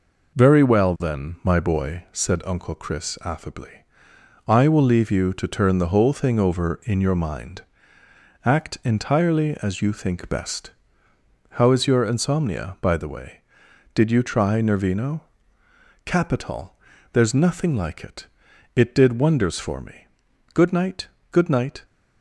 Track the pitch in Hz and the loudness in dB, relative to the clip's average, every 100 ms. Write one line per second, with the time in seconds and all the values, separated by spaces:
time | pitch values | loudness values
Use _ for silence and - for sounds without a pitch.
0 | _ _ _ 131 131 151 135 107 95 87 | _ _ _ 4 6 8 6 4 2 0
1 | 82 73 73 85 95 87 87 78 69 87 | -4 -6 -10 -4 2 2 2 -2 -2 -8
2 | - - - 87 - 87 - 80 - 76 | -12 -8 -4 -4 -4 -8 -8 -12 -8 -8
3 | - - 90 80 - - - - _ _ | -8 -10 -10 -10 -12 -16 -18 -20 _ _
4 | _ _ _ _ - 113 143 156 131 117 | _ _ _ _ 2 4 4 4 4 4
5 | 110 98 92 92 92 - 98 92 87 101 | 2 0 0 -2 -8 0 0 2 0 2
6 | 123 143 135 113 95 87 85 78 - 95 | 2 0 -2 0 0 0 -4 -6 -4 0
7 | 95 90 80 67 58 95 _ _ _ _ | 0 0 -2 -8 -12 -18 _ _ _ _
8 | _ _ _ _ - 151 - - 123 107 | _ _ _ _ 0 0 -2 -8 -4 -4
9 | - 147 170 156 151 143 104 92 104 101 | 0 0 2 0 -2 -4 -6 -2 -4 -2
10 | 92 90 - 67 - - - _ _ _ | -6 -6 -6 -8 -6 -12 -14 _ _ _
11 | _ _ _ _ _ - 123 131 139 127 | _ _ _ _ _ 2 2 4 2 0
12 | 107 117 - 151 139 65 95 92 95 82 | 0 -2 -2 -2 -2 -6 -10 -4 -2 -2
13 | 76 65 65 - _ _ _ _ _ - | -4 -12 -16 -20 _ _ _ _ _ 0
14 | 110 120 123 120 101 110 110 101 98 92 | 2 2 0 0 0 0 0 0 0 -2
15 | 135 156 _ _ _ _ _ _ _ _ | -6 -8 _ _ _ _ _ _ _ _
16 | - 180 170 135 - 60 - _ _ _ | -4 -2 -2 -4 -6 -12 -12 _ _ _
17 | _ 123 113 131 175 - 180 127 82 - | _ 2 2 4 0 0 -2 -2 -4 -8
18 | - - - _ _ _ _ - 117 - | -16 -18 -20 _ _ _ _ 0 2 4
19 | 131 117 151 151 92 - - 67 55 - | 4 4 0 2 0 -4 -8 -10 -12 -20
20 | _ _ _ _ _ - 175 180 185 - | _ _ _ _ _ 0 2 2 -4 -8
21 | - _ _ 175 175 127 135 - _ _ | -18 _ _ 0 2 -2 -2 -10 _ _
22 | _ _ | _ _